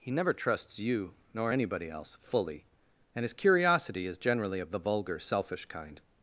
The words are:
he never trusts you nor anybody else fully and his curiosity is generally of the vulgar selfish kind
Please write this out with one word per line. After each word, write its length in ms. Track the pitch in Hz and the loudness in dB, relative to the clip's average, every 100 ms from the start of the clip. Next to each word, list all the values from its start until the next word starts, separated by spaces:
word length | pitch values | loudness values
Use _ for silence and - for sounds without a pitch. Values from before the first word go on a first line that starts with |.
he 80 | - | 0
never 240 | 139 180 | 0 2
trusts 460 | - 123 107 - - | 0 0 0 -2 -4
you 340 | 110 117 87 - _ | 0 0 -2 -12 _
nor 220 | 110 113 | -2 0
anybody 380 | 127 107 90 82 | 2 0 -2 -6
else 280 | 80 78 - | -10 -12 -18
fully 440 | - 120 85 76 _ _ _ _ _ | 0 0 0 -6 _ _ _ _ _
and 100 | 120 | -6
his 100 | 117 | -6
curiosity 720 | - 202 185 175 175 - 95 90 | 2 4 6 6 4 0 -6 -6
is 100 | 87 | 0
generally 440 | 123 120 101 95 | 2 2 0 -2
of 100 | 80 | -4
the 80 | 95 | -2
vulgar 400 | 104 104 92 85 | 0 0 -2 -6
selfish 460 | - 101 - 90 | 0 -2 -2 -8
kind 340 | - 82 78 76 _ _ | -8 -12 -12 -16 _ _